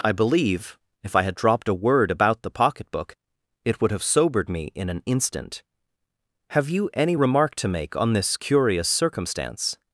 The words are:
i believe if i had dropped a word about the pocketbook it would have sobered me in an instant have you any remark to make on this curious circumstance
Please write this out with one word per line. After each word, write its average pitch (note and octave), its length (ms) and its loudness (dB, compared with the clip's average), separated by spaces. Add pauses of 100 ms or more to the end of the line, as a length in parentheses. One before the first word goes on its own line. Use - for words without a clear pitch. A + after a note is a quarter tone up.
i A2 80 2
believe G#2+ 640 0 (260)
if G2+ 120 -8
i F#2 60 6
had F#2+ 140 -2
dropped A2+ 320 2
a G#2+ 60 0
word A2 380 2
about A2 300 2
the - 100 -8
pocketbook - 640 -2 (480)
it A2+ 180 -2
would G#2+ 100 2
have G#2 120 -4
sobered C#3+ 460 2
me D#2+ 240 -6
in F#2 160 -6
an F2 160 -6
instant - 580 -4 (880)
have D3 200 0
you F#3+ 240 -2
any E3 220 0
remark C#3+ 440 2
to - 120 -2
make D#2+ 280 -4
on A2+ 160 2
this G2+ 240 0
curious A2+ 540 0
circumstance - 880 -4 (160)